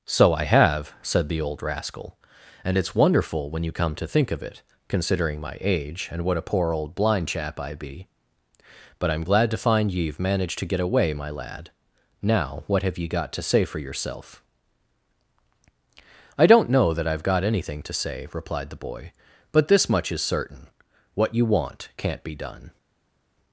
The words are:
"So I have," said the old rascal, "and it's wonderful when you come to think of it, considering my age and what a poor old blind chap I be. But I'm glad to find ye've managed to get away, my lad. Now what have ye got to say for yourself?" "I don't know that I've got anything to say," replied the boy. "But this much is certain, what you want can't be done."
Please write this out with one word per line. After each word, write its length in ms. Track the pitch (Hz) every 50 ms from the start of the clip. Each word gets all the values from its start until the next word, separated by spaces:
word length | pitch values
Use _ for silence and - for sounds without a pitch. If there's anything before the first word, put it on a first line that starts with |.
| _
"So 280 | - - - 104 90 82
I 120 | 76 76
have," 480 | 73 107 139 123 85 73 76 73 - - -
said 280 | - - - 92 80 73
the 120 | 82 80
old 200 | 76 73 73 -
rascal, 560 | 73 76 73 - - - - - 50 - _ _ _ _ _ - - - - - -
"and 120 | 92 92
it's 200 | 95 87 - -
wonderful 560 | 107 135 185 180 113 82 - - 78 71 73
when 120 | 78 80 85
you 80 | 82
come 220 | 78 - 90 80 76
to 120 | - 82
think 240 | 76 - 156 135 -
of 100 | - 69
it, 220 | 62 52 - - _ _ _ _ _
considering 520 | _ - 92 85 - 98 87 85 78 76 76
my 180 | 76 69 - -
age 480 | - 101 95 80 69 73 82 - - -
and 140 | - 85 85
what 120 | 90 90
a 100 | 82 -
poor 260 | - - 95 87 82 82
old 220 | 78 76 76 85
blind 320 | - 104 110 110 95 87
chap 320 | - - 85 76 76 - -
I 160 | 71 73 76
be. 320 | 76 73 69 69 - 92 _ _ _ _ _ _ _ _ _ _ _ _ - - - - - _
But 140 | _ 87 82
I'm 120 | 78 80 80
glad 280 | 87 98 107 117 110
to 60 | 110
find 340 | 110 - 117 110 107 107 104
ye've 280 | 90 90 82 78 73 -
managed 400 | 92 95 98 95 92 85 - -
to 60 | 98
get 140 | 85 95 90
away, 340 | 90 92 110 131 98 80 76
my 160 | 73 71 73
lad. 400 | 76 69 64 58 50 - - - _ _ _ _ _ _ _ _ _ _
Now 420 | - 104 113 98 73 67 - - -
what 160 | - 101 95 -
have 140 | 95 82
ye 100 | 87 82
got 240 | 80 87 85 76 67 -
to 80 | - 82
say 200 | - - 113 92
for 140 | - -
yourself?" 640 | 80 71 67 69 - - - 65 - - - - - _ _ _ _ _ _ _ _ _ _ _ _ _ _ _ _ _ _ _ _ _ _ _ _ _ _ _ _ _ _ _ - _ _ - - - - _
"I 120 | - 151
don't 240 | 175 226 233 - -
know 240 | 127 135 104 82 80
that 120 | 80 80
I've 160 | 80 78 78 -
got 200 | 95 92 90 90
anything 400 | 107 113 92 - - 76 76 76
to 100 | - -
say," 340 | - - 78 67 67 69 - -
replied 380 | 80 - - - 71 71 73
the 100 | 78 64
boy. 320 | 67 64 60 57 71 85 _ _ _ _ _ _ _ _
"But 160 | - 151 147
this 200 | - 202 190 -
much 240 | - 110 87 - -
is 120 | 90 76 -
certain, 440 | - 90 78 69 - 71 67 69 - _ _ _ _ _ _ _ _ _
what 220 | 95 110 - -
you 100 | 117 120
want 440 | 110 104 85 69 65 - _ - - _
can't 280 | - - 90 73 64 _
be 100 | 80 76
done." 380 | 69 71 64 52 55 58 - _ _ _ _ _ _ _ _ _ _ _ _ _ _ _ _